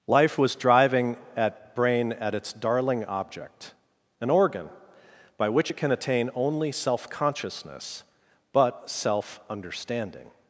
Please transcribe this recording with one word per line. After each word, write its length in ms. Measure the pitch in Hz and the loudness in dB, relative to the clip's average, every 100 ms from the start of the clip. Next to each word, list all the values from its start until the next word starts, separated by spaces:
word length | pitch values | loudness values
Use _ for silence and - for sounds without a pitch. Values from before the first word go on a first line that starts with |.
| - | 4
Life 300 | 127 156 - | 4 4 4
was 180 | 131 | 0
driving 600 | - 127 123 135 127 123 120 - | 2 6 6 6 4 0 -4 -8
at 400 | - 110 - - | -2 -2 -2 -10
brain 380 | - 123 120 117 | 0 2 2 0
at 220 | 113 107 | -2 -4
its 180 | 104 - | -4 -6
darling 520 | 110 113 123 131 120 | -6 -2 0 0 -2
object: 680 | 104 98 95 87 71 _ - _ _ _ _ _ | -4 -6 -6 -10 -16 _ -20 _ _ _ _ _
an 100 | 120 | 2
organ 400 | 170 185 104 78 - - - - - - _ | 4 2 0 -12 -16 -20 -20 -20 -20 -20 _
by 120 | 107 | 2
which 220 | 127 - | 2 0
it 80 | 160 | -2
can 140 | 147 | -2
attain 400 | 123 - 123 120 | 0 0 -2 -2
only 380 | 127 135 151 156 | -2 -2 -2 -4
self 400 | 135 - 123 - | -2 -2 -2 -4
consciousness 920 | - 147 139 98 - 76 67 - - - _ _ _ _ | -2 -2 -2 -10 -10 -14 -16 -14 -16 -18 _ _ _ _
but 380 | 139 123 - - | 2 2 0 -12
self 500 | - 120 104 - - - | -6 -2 -2 -4 -18 -10
understanding. 800 | 104 90 - - 120 101 64 62 _ | -10 -10 -12 -6 -6 -6 -12 -20 _